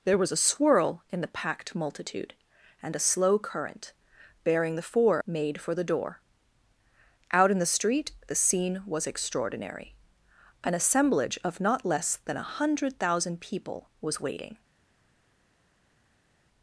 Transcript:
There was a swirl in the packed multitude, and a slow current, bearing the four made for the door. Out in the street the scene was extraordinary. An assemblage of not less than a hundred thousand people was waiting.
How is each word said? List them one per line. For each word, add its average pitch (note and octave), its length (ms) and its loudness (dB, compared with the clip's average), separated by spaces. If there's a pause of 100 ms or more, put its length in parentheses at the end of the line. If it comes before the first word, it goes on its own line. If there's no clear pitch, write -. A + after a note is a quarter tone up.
There F#3+ 140 4
was F3+ 140 2
a D#3+ 60 -2
swirl E3+ 720 4
in F3+ 100 -4
the D#3+ 60 -4
packed - 480 -6
multitude, D#3+ 580 -6 (480)
and D#3 140 -6
a D3+ 100 -2
slow F#3 320 4
current, - 560 -8 (500)
bearing E3 320 2
the D#3+ 60 -4
four G#3+ 460 4
made D3+ 360 -2
for E3+ 120 -4
the F3 100 -2
door. E3 360 -2 (1120)
Out F#3+ 200 6
in F#3+ 80 2
the F3 60 2
street B3 460 0 (160)
the D3 80 -4
scene F#3 500 0
was D#3+ 220 -4
extraordinary. - 880 -6 (680)
An F3+ 120 0
assemblage F#3+ 680 2
of F3+ 200 -4
not G3+ 240 0
less D#3+ 400 0
than C#3+ 100 -4
a - 140 -8
hundred D4 500 -2
thousand F3 400 -2
people - 500 -10 (120)
was D#3 180 -4
waiting. - 380 -8 (2000)